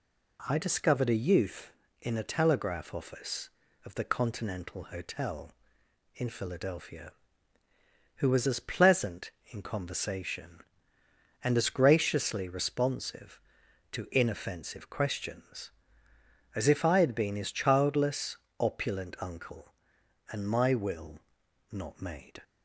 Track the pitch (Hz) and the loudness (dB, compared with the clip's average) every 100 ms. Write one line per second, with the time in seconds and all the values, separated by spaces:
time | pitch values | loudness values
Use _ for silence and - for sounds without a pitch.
0 | _ _ _ - - 151 180 - - 131 | _ _ _ -14 -2 -2 0 0 2 4
1 | 123 113 135 185 95 - - _ _ _ | 4 2 4 4 4 -6 -20 _ _ _
2 | 123 113 107 - 165 131 101 85 - 87 | -4 -4 -4 2 2 4 0 -4 -6 -10
3 | - - - - - _ _ _ - - | -10 -14 -10 -10 -12 _ _ _ -10 -6
4 | 107 - 120 - 107 92 87 92 85 87 | -2 0 0 -2 -6 -6 -8 -12 -10 -10
5 | - - 127 80 78 _ _ _ _ _ | -8 -6 -6 -6 -10 _ _ _ _ _
6 | _ - 120 - 92 87 95 87 - 82 | _ -8 -8 -6 -8 -6 -6 -8 -12 -16
7 | 85 _ _ _ _ _ _ _ _ _ | -16 _ _ _ _ _ _ _ _ _
8 | _ - 139 127 135 120 - - 185 180 | _ 0 2 4 2 -2 -6 6 6 8
9 | 101 87 - _ _ 107 - 107 87 92 | 0 -8 -14 _ _ -12 -6 -6 -4 -4
10 | - 95 90 - 82 82 - _ _ _ | -4 -4 -6 -10 -12 -20 -20 _ _ _
11 | _ _ _ _ 127 120 - - 131 156 | _ _ _ _ 2 2 2 6 8 8
12 | - 143 - 104 92 90 - - 131 123 | 4 0 -2 -4 -4 -4 -4 0 0 0
13 | - - 101 - _ _ _ _ _ - | -8 -12 -18 -20 _ _ _ _ _ -10
14 | 104 131 120 101 - 90 - - - - | 0 2 2 0 -6 -8 -10 -14 -14 -2
15 | 143 - - 80 - - - _ _ _ | -2 -2 -8 -12 -16 -16 -16 _ _ _
16 | _ - _ _ _ 110 120 147 165 190 | _ -20 _ _ _ 2 4 4 4 6
17 | 160 113 104 101 101 - 147 135 143 147 | 4 2 0 -2 -4 -2 4 4 4 2
18 | 143 143 - - _ _ 113 - - 95 | 0 -2 -8 -12 _ _ -2 -2 -4 -4
19 | 90 - 92 85 - 80 - _ _ _ | -6 -8 -10 -10 -12 -16 -18 _ _ _
20 | _ _ - 107 101 117 127 127 101 82 | _ _ -10 -6 0 2 2 2 -2 -6
21 | 78 78 _ _ _ _ _ 101 85 - | -10 -16 _ _ _ _ _ -8 -8 -8
22 | 92 76 - - - _ | -10 -10 -14 -20 -20 _